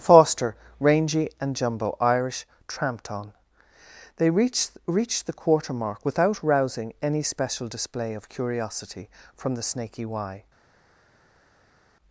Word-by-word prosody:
Foster, 155 - +8 0.2
Rangy 155 +2 +4
and 135 -1 -3
Jumbo 115 -4 -2
Irish 125 +1 +2 0.2
tramped 125 -9 -4
on. 105 0 -9 0.8
They 165 0 +4
reached 235 +8 +2 0.2
reached 210 +7 0
the 165 - -7
quarter 155 -3 +2
mark 115 +2 -4
without 170 +7 +2
rousing 130 -6 +1
any 150 0 0
special 130 -4 -2
display 115 0 -5
of 105 -1 -12
curiosity 120 -5 -5 0.3
from 130 -1 -4
the 115 - -7
Snaky 115 +1 -4
Y. 105 -2 -7
130 Hz, 120 wpm, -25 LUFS, 115-155 Hz, 0.8 s, Foster